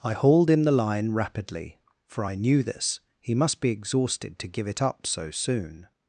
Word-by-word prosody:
I 110 - -2
hauled 155 +9 +6
in 155 -1 +6
the 150 - +4
line 110 -4 +1
rapidly, 105 -5 -6 0.3
for - - -6
I 100 -1 -5
knew 130 +7 +3
this - - -3 0.2
he 115 - -4
must 130 0 +2
be 130 - +1
exhausted 115 +4 -2
to - - -7
give 105 +4 -6
it 105 +6 -6
up 135 - -2
so 80 -3 -3
soon. 90 -5 -4
110 Hz, 195 wpm, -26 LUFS, 100-135 Hz, 0.3 s, hauled